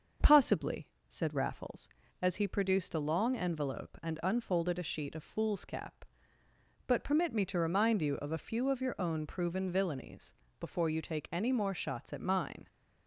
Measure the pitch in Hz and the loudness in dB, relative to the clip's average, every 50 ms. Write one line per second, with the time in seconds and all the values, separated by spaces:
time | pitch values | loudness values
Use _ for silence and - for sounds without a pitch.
0 | _ _ _ _ - - 294 294 - - 196 160 - - - - 147 _ _ _ | _ _ _ _ 8 10 10 10 8 6 4 2 2 -4 -4 -4 -6 _ _ _
1 | _ _ - - 165 151 151 139 131 - - - - - - - - - - _ | _ _ -4 -2 -2 0 0 0 0 0 -2 -6 -10 -10 -8 -10 -12 -12 -14 _
2 | _ - _ _ 185 185 180 - 208 196 - 208 190 190 190 190 180 - - 156 | _ -20 _ _ 0 0 2 2 -2 0 0 -2 2 2 2 2 0 0 -2 -2
3 | 147 147 160 180 214 254 262 - - 175 165 151 147 135 127 - - - - - | 0 0 0 2 2 0 0 0 0 -2 0 0 -2 -2 -2 -4 -8 -10 -12 -8
4 | - 165 160 - - 185 214 240 - - 185 170 165 175 175 175 170 - - - | -6 -4 -4 -2 0 0 0 0 0 0 0 0 2 0 -2 -2 -4 -4 -4 -4
5 | 175 - - 160 - - - 214 220 220 208 - - - - - - - _ _ | -6 -6 -6 -10 -12 -6 -2 0 0 0 0 -2 -4 -6 -6 -6 -6 -8 _ _
6 | - - _ _ - _ _ _ _ _ _ _ _ _ _ _ _ - 247 - | -18 -18 _ _ -20 _ _ _ _ _ _ _ _ _ _ _ _ 0 0 0
7 | - - 285 311 349 302 220 220 196 - - 175 165 165 175 196 220 233 233 190 | 2 0 2 2 2 2 0 0 -2 0 0 0 0 2 2 2 4 4 2 2
8 | 156 143 139 - - 143 160 160 - - 220 226 254 269 269 247 254 262 - - | 2 0 0 -2 -2 -4 -4 -6 -4 -4 -4 -2 0 0 0 0 -2 -4 -2 -2
9 | 185 170 160 156 156 - - - 175 175 165 185 190 185 170 190 196 180 143 135 | -2 -2 -2 -2 -4 -6 -4 -2 -2 -2 -2 -2 -2 0 0 0 0 0 -2 -4
10 | - - - - - - _ _ _ _ _ _ - - - 185 165 160 156 160 | -6 -10 -12 -14 -14 -16 _ _ _ _ _ _ -10 -4 0 0 0 2 0 -2
11 | - - 165 156 - - - 175 214 247 262 233 208 196 185 - - - 131 120 | -2 -2 -4 -4 -4 -4 -4 -2 0 0 0 0 0 0 -2 -2 -4 -4 -4 -4
12 | - - 147 - - 180 190 185 147 - - - - _ _ _ _ _ _ _ | -6 -8 -8 -4 -2 0 0 0 0 -4 -8 -14 -16 _ _ _ _ _ _ _
13 | _ | _